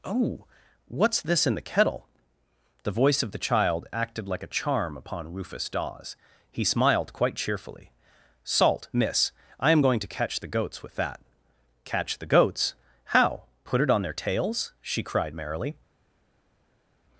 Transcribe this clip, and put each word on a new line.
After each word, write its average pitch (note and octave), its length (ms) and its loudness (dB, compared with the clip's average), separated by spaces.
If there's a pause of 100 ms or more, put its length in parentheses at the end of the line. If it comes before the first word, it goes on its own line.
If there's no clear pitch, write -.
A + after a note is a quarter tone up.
Oh! F#3+ 420 -2 (420)
what's F3 340 0
this - 240 0
in B2 80 2
the F2 80 -2
kettle?" C#3+ 460 0 (760)
The G#2+ 80 0
voice C3 300 4
of G#2 120 -4
the - 120 -6
child F2+ 480 2
acted A2+ 340 -4
like F#2+ 140 -2
a - 140 -12
charm F#2+ 420 -2
upon D#2+ 340 -8
Rufus F2 380 -6
Dawes. D#2 460 -6 (360)
He A2+ 120 -4
smiled A#2 500 2
quite - 220 0
cheerfully. - 560 -6 (520)
"Salt, - 480 2
miss. - 400 2 (280)
I C3+ 100 2
am D#3+ 140 6
going B2 180 4
to - 160 -10
catch - 240 -2
the D#2+ 160 -6
goats G#2 260 -2
with - 140 -14
that." E2 240 -4 (640)
"Catch - 360 -4
the D#2+ 120 -4
goats! C3 440 4 (360)
How? - 320 2 (220)
Put B2+ 160 2
it D3 80 2
on G#2+ 120 4
their D#2+ 120 -4
tails?" C#3+ 680 -2
she - 240 -6
cried D#2+ 320 -2
merrily. D#2+ 420 -4 (1400)